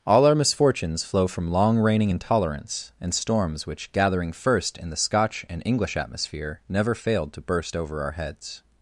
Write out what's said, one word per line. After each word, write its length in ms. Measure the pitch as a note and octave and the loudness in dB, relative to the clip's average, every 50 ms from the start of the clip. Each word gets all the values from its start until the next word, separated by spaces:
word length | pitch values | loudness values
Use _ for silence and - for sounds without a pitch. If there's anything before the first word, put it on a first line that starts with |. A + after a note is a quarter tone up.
| _ | _
All 200 | F#2 G#2 B2 C#3 | 6 6 8 8
our 80 | D3 D3+ | 8 6
misfortunes 680 | D3+ C#3+ - - - D3 C3+ B2 - - E2 D#2+ D#2+ - | 6 2 0 2 4 4 4 4 2 -4 -4 -4 -6 -6
flow 240 | - - G2 F#2 | 0 2 2 2
from 240 | F#2 - - F2 E2+ | 2 0 -4 -4 0
long 260 | E2+ F2+ G#2 A2 A2+ | 2 2 4 4 4
reigning 320 | A2+ G#2+ A2 A2 G#2+ G#2+ | 4 4 4 4 4 2
intolerance 840 | G2+ F#2 F2+ - - A#2 A2+ F#2 D#2+ D2 C#2+ - - - - - - _ _ | 2 0 -2 0 0 0 2 2 0 -4 -6 -8 -10 -10 -10 -10 -14 _ _
and 120 | - F2+ E2+ | -6 -6 -4
storms 540 | - - - A2+ A2 F#2+ E2 D#2 D2+ - | -4 -2 0 0 0 0 0 -4 -6 -8
which, 240 | D#2+ D2+ - - - | -10 -10 -10 -12 -4
gathering 400 | - G2 G2 G2 F#2 F2+ F2 E2+ | 0 2 2 2 2 0 -2 -4
first 460 | D#2 - - C3 B2 F#2+ - - - | -8 -2 0 2 2 2 0 -4 -8
in 140 | - F2 E2+ | -8 -10 -8
the 40 | D#2 | -4
Scotch 500 | - - - - G#2+ A2 A2 - - - - | -4 -4 0 2 0 0 0 -4 -10 -12 -10
and 120 | F2 D#2+ - | -10 -6 -2
English 320 | G#2+ B2 A#2+ G2 - - | 0 0 0 0 -2 -2
atmosphere, 640 | D#2+ C#2+ A#1 A#1+ - - - - D2+ D2+ D2+ D2+ - _ - | -6 -6 -6 -8 -10 -8 -8 -8 -8 -8 -8 -8 -10 _ -4
never 240 | F2+ G2+ G#2+ A#2 A2+ | -2 0 0 0 -2
failed 400 | - - A2+ A2+ F#2+ D#2 D2 - | -2 0 0 0 0 -2 -4 -8
to 80 | - | -12
burst 340 | - - F2+ F2 D#2+ - - | -4 -2 -2 -2 -2 -4 -6
over 280 | E2+ E2 D2 D#2 D2+ C#2+ | -6 -6 -4 -4 -4 -6
our 80 | C#2+ | -6
heads. 500 | D2 E2 D#2+ C#2+ C#2+ _ - - - - _ _ _ _ | -4 -6 -8 -8 -8 _ -14 -16 -16 -16 _ _ _ _